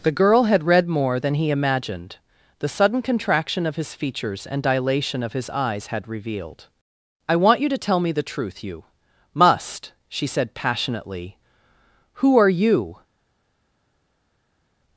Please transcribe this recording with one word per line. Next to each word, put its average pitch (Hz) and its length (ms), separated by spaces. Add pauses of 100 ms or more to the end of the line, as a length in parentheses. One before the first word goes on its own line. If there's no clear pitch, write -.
The 160 80
girl 202 320
had 202 200
read 175 240
more 135 320
than 143 160
he 151 160
imagined 131 640 (400)
the 147 120
sudden 208 340
contraction 180 640
of 151 80
his 156 180
features 120 540
and 139 160
dilation 135 600
of 113 100
his 127 180
eyes 123 360
had 107 200
revealed. 104 640 (600)
"I 165 60
want 196 240
you 285 100
to 269 80
tell 190 220
me 170 120
the 147 120
truth 110 400
you 87 220 (500)
must!" - 560 (180)
she - 160
said 131 300
passionately. 98 800 (760)
"Who 269 220
are 208 140
you? 170 480 (2000)